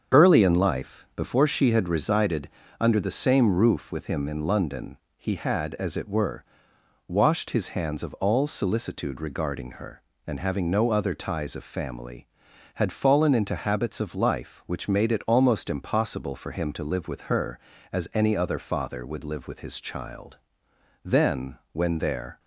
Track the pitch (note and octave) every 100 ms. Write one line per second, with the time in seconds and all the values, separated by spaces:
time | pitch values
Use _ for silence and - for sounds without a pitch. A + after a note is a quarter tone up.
0 | _ C3 F#3 D3 F#2+ F2 F#2 C2 - -
1 | _ - D#2+ B2 D3 - B2+ A2+ F2 E2
2 | D2+ G#2+ G#2 D#2+ - _ - - A#2 G#2+
3 | F#2+ - C3+ C3+ A2+ F2+ A2+ E2+ - D#2+
4 | - D#2 C#2+ D2+ D2+ G#2 D#2+ C2+ A1+ C2+
5 | _ _ - F#2+ C3+ G2+ D#2 - F#2+ F2
6 | - G2+ F#2 A#1 _ _ _ _ _ _
7 | - F2+ B2+ E3 - A#2+ - G2 D#2+ D2+
8 | E2 - G2 A#2+ C#3+ - F#2+ A2+ - -
9 | C#2+ C2 D#2 C#2+ D#2 C2+ B1+ - A1 A1
10 | _ _ - C#2+ F#2+ F#2+ E2+ G2 A#2 G#2+
11 | G2+ D#2+ - D#2+ D2 C2+ - - C#2+ B1
12 | B1 A#1+ _ _ _ - - - G2+ -
13 | C3+ D3 D#3 B2 G2+ F2+ G#2+ G2+ A#2 -
14 | G2 F#2+ A2+ C#2 B1 - - F2 - G2+
15 | A2 A2+ - A#2+ C3 A2 - C#2+ - A2
16 | A2+ F2+ C#2+ C2 - D2 D#2 C#2+ D2+ F2+
17 | - C#2+ - A#2 A#1 A#1+ _ - - G2
18 | E2+ A2 G#2+ F#2+ F2 D2+ - D#2+ C2 B1+
19 | B1+ D2+ D2+ D2+ C#2+ C#2 C#2+ - - C#2
20 | A#1 A1 G1+ - _ _ _ _ _ _
21 | F#2 B2+ C#3 C#2 C2+ C2 _ D#2 E2+ E2
22 | D#2+ B1+ A#1+ -